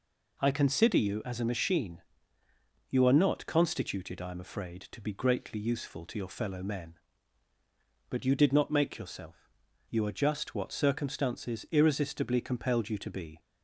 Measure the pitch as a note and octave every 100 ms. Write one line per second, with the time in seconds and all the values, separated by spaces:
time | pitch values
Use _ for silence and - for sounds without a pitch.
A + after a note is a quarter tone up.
0 | _ _ _ _ C#3 C#3 C#3 - - -
1 | G2+ G#2 B2 A#2 A#2 A#2+ - F3+ G2+ E2+
2 | _ _ _ _ _ _ _ _ _ C3
3 | B2+ C#3 F#3 G2 - D#3+ E3+ - - G2
4 | - F2+ F2+ F2+ F2+ - F2+ F2 - -
5 | G#2 G2 B2+ B2 - G#2+ G#2+ A#2 - E2+
6 | E2+ G#2 F#2 - G#2+ F#2 F#2+ G2+ E2 E2
7 | _ _ _ _ _ _ _ _ _ _
8 | _ C3 B2+ B2+ C#3+ C#3+ C#3+ D3 C#3+ -
9 | F#2 - D#2+ _ _ _ _ _ _ A2+
10 | G#2 G2+ C#3+ D3 - G#2+ F#2+ - C#3+ C#3
11 | C#3 - C3 A#2 - A2+ - D3+ D#3 C#3
12 | C#3 - B2+ B2 - B2 - A#2+ G#2+ G#2
13 | G#2+ F#2+ D#2+ D#2 _ _